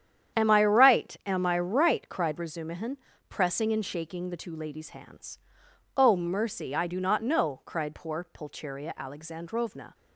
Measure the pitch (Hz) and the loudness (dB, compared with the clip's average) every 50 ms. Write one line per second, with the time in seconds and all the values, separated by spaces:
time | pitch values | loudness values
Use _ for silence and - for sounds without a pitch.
0 | _ _ _ _ _ _ _ 226 226 220 214 208 214 208 208 226 262 269 233 156 | _ _ _ _ _ _ _ 2 4 6 6 6 6 6 8 8 8 8 8 4
1 | - - - - _ 196 190 185 180 180 175 175 175 180 202 262 330 330 220 - | 0 -6 -18 -12 _ -2 0 0 2 2 0 0 0 0 2 2 4 4 2 0
2 | - _ - - 175 156 156 160 170 160 - 170 160 160 170 170 208 240 277 _ | -4 _ -4 -2 -2 -2 0 -4 -6 -6 -6 -6 -6 -6 -6 -6 -6 -6 -6 _
3 | _ _ _ _ _ _ - - 190 180 - - 226 220 220 220 208 - - 175 | _ _ _ _ _ _ 0 0 2 2 2 2 2 2 0 0 -2 -2 -4 -6
4 | 165 - - 175 180 180 175 165 - 175 165 156 156 156 139 156 156 - - 131 | -6 -4 -6 -6 -4 -6 -6 -8 -8 -8 -8 -6 -8 -8 -8 -8 -10 -10 -12 -12
5 | 131 - - - - - - _ _ _ _ _ _ - _ _ _ _ _ - | -16 -16 -18 -14 -12 -12 -12 _ _ _ _ _ _ -20 _ _ _ _ _ 4
6 | 269 240 202 180 170 170 180 202 226 220 - - 160 127 135 156 175 175 180 185 | 6 6 6 4 0 -2 0 -2 -2 -2 -2 -4 -4 -2 -2 -2 -2 -2 -2 -2
7 | 185 185 208 - 220 240 311 302 190 151 135 - _ - - 170 151 151 156 - | 0 0 0 0 0 0 0 2 0 0 -2 -8 _ -6 -4 -4 -4 -4 -6 -8
8 | - 160 151 165 175 _ _ - 156 147 - - - 143 135 139 147 160 - - | -8 -6 -6 -6 -6 _ _ -12 -12 -12 -10 -10 -8 -8 -8 -6 -8 -8 -8 -8
9 | 139 135 143 151 160 - 160 165 170 170 - 233 240 220 - 139 117 104 - _ | -8 -10 -10 -10 -8 -8 -8 -8 -8 -4 -2 -2 -2 -2 -6 -12 -14 -14 -18 _
10 | _ _ _ | _ _ _